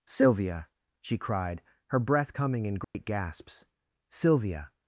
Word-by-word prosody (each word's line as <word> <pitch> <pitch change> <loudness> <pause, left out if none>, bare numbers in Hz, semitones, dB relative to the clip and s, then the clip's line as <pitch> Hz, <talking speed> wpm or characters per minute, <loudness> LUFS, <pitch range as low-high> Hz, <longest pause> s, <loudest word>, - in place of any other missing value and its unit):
Sylvia!" 95 -10 +4 0.3
she - - -2
cried, 90 -3 -3 0.3
her 130 - +2
breath 145 +4 +2
coming 130 -5 -1
in 100 -1 -3
great 100 +2 -8
gasps." 100 -7 -6 0.4
Sylvia! 105 - +2
105 Hz, 125 wpm, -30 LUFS, 90-130 Hz, 0.4 s, Sylvia